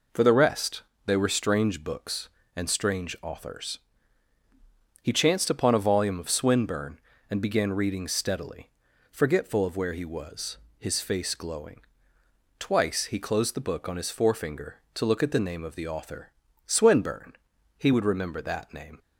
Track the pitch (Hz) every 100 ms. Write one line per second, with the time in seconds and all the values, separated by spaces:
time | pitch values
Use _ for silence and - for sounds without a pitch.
0 | _ - 120 117 147 - - - _ _
1 | - 98 98 - 107 104 110 87 82 78
2 | - - - _ _ - 87 - 104 95
3 | 87 - 82 73 - - - - _ _
4 | _ _ _ _ _ _ - _ _ _
5 | - 117 156 185 - 147 123 117 101 101
6 | 104 90 82 - 127 123 104 78 71 80
7 | _ _ _ 104 104 107 104 98 101 95
8 | 87 - - 90 80 - - _ _ _
9 | _ - 139 185 - 110 92 92 90 85
10 | 85 80 - - - - - _ 101 -
11 | - 98 90 - 85 78 80 - _ _
12 | _ _ _ _ _ _ - 190 87 -
13 | - 101 - 107 117 - 80 82 - 87
14 | - - 113 110 80 73 - - _ -
15 | 113 110 147 139 95 85 82 82 80 78
16 | - - - _ _ _ - - 226 151
17 | 82 57 - _ _ _ _ _ 143 123
18 | 104 92 92 78 71 85 - 78 76 78
19 | _